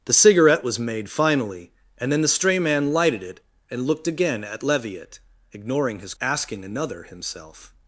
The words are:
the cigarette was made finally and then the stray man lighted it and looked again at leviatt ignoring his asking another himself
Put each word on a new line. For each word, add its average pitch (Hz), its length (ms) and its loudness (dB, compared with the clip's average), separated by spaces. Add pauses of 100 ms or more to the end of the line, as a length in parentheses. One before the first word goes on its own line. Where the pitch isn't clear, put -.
the 120 80 0
cigarette 170 500 8
was 117 160 -4
made 110 320 -6
finally 123 600 0 (280)
and 131 120 -2
then 151 100 2
the 156 60 2
stray 185 300 2
man 147 340 0
lighted 156 300 0
it 92 180 -14 (300)
and 127 160 -6
looked 151 220 -2
again 156 360 -2
at 107 200 -12
leviatt 113 560 -4 (320)
ignoring 113 480 -4
his 95 200 -14
asking 123 460 -4
another 104 380 -8
himself 87 680 -14 (160)